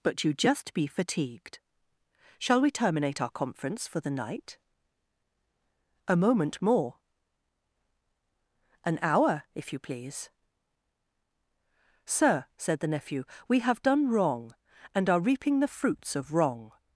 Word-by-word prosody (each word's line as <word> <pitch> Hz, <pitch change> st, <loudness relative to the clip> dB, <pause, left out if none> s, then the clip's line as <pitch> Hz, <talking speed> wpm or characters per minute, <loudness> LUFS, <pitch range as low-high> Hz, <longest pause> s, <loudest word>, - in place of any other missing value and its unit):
But -, -, 0 dB
you 155 Hz, -2 st, +2 dB
just 250 Hz, -, +1 dB
be 160 Hz, -6 st, 0 dB
fatigued. 145 Hz, -, -5 dB, 0.8 s
Shall 250 Hz, 0 st, +4 dB
we 295 Hz, +1 st, +5 dB
terminate 155 Hz, -, 0 dB
our -, -, -1 dB
conference 140 Hz, -, -6 dB
for 165 Hz, -, -5 dB
the 150 Hz, -, -5 dB
night?" 130 Hz, -5 st, -7 dB, 1.5 s
"A 185 Hz, -, +4 dB
moment 190 Hz, -4 st, +3 dB
more." 230 Hz, +6 st, +2 dB, 1.9 s
"An 170 Hz, -2 st, 0 dB
hour, 155 Hz, -1 st, +3 dB
if 155 Hz, -, -10 dB
you 140 Hz, -, -6 dB
please." 135 Hz, 0 st, -9 dB, 1.7 s
"Sir," -, -, +3 dB
said 160 Hz, -, -1 dB
the 160 Hz, 0 st, -2 dB
nephew, 140 Hz, -3 st, -5 dB, 0.2 s
"we 250 Hz, +1 st, +4 dB
have 245 Hz, 0 st, 0 dB
done 275 Hz, +1 st, +4 dB
wrong, 120 Hz, -, 0 dB, 0.4 s
and 195 Hz, -1 st, 0 dB
are 175 Hz, -2 st, +5 dB
reaping 275 Hz, +5 st, +2 dB
the 285 Hz, -, 0 dB
fruits 275 Hz, -, -2 dB
of 140 Hz, +1 st, -6 dB
wrong." 125 Hz, -9 st, 0 dB
165 Hz, 125 wpm, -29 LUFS, -, 1.9 s, we